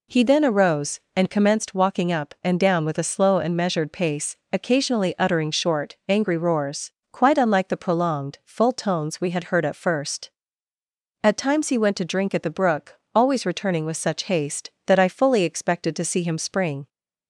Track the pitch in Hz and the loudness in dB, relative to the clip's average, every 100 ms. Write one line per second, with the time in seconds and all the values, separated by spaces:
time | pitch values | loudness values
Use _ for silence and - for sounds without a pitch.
0 | _ 247 233 294 294 202 185 147 143 - | _ 2 4 4 4 4 2 2 -4 -10
1 | _ - 185 208 202 220 - 185 190 - | _ -2 0 2 2 2 -2 -2 0 0
2 | 175 165 147 - 180 180 190 175 151 156 | -2 -2 -6 -6 -2 2 2 2 0 -2
3 | 165 - 196 190 165 170 180 175 151 - | -4 2 2 2 0 -2 -2 -2 -4 -2
4 | 170 147 - - _ 190 - 262 - 233 | -2 -2 -6 -10 _ -6 0 0 2 0
5 | 185 - 185 170 156 - 180 156 143 - | -2 0 0 0 0 -2 -2 -2 -4 -12
6 | - 202 208 165 175 160 143 147 - _ | -2 0 0 0 0 0 -2 -6 -12 _
7 | _ - 254 302 233 196 190 - - 170 | _ 2 4 4 4 2 0 -4 -2 0
8 | 175 147 139 - _ - 233 247 208 170 | 0 -2 -6 -12 _ 0 0 0 -2 -2
9 | 151 - 185 175 170 175 156 - 190 156 | -2 -4 -4 -4 0 0 0 -2 -2 -2
10 | 151 - - _ _ _ _ _ _ _ | -4 -10 -12 _ _ _ _ _ _ _
11 | _ _ 214 208 269 302 294 247 208 196 | _ _ 0 0 0 0 0 0 0 0
12 | 170 190 196 170 175 156 185 147 - - | -4 -2 -2 -2 -4 0 0 0 -6 -20
13 | _ 214 254 262 185 170 196 170 156 160 | _ 2 2 2 -2 -4 -2 -2 -2 -4
14 | 170 156 - 175 147 - - _ - 190 | -4 -4 -2 -2 -2 -8 -12 _ 2 4
15 | 185 - 269 247 165 - - 170 165 156 | 4 2 2 4 0 -2 -4 -2 -4 -4
16 | 165 190 170 160 - 196 175 139 143 _ | -4 -2 -2 -4 -4 -2 -2 -4 -12 _
17 | _ _ | _ _